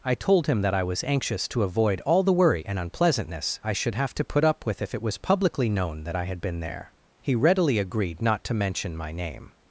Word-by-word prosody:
I 125 Hz, -1 st, +1 dB
told 185 Hz, +2 st, +3 dB
him 125 Hz, -9 st, +2 dB
that 100 Hz, -1 st, +1 dB
I 95 Hz, -, +2 dB
was 90 Hz, 0 st, -2 dB
anxious 140 Hz, -1 st, -1 dB
to 120 Hz, -, -1 dB
avoid 100 Hz, -1 st, +1 dB
all 170 Hz, +6 st, +4 dB
the 190 Hz, 0 st, +4 dB
worry 175 Hz, -, +4 dB
and 100 Hz, -1 st, -4 dB
unpleasantness 95 Hz, -, 0 dB
I -, -, -1 dB
should -, -, -1 dB
have 135 Hz, -2 st, -2 dB
to 150 Hz, -, -1 dB
put 145 Hz, -, 0 dB
up 155 Hz, -1 st, +2 dB
with 110 Hz, -2 st, -3 dB
if 100 Hz, -, -4 dB
it -, -, -5 dB
was 110 Hz, -4 st, -3 dB
publicly 180 Hz, -, +1 dB
known 85 Hz, -7 st, -3 dB
that 85 Hz, +1 st, -5 dB
I 90 Hz, -, -1 dB
had 90 Hz, -1 st, -6 dB
been 85 Hz, -3 st, -4 dB
there. 80 Hz, 0 st, -8 dB, 0.3 s
He 135 Hz, -, 0 dB
readily 160 Hz, -, +4 dB
agreed 95 Hz, -4 st, -2 dB
not 110 Hz, -3 st, +1 dB
to 120 Hz, -, -2 dB
mention 95 Hz, -4 st, -2 dB
my 80 Hz, -1 st, -7 dB
name. 85 Hz, -2 st, -8 dB
105 Hz, 240 wpm, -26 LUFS, 90-140 Hz, 0.3 s, all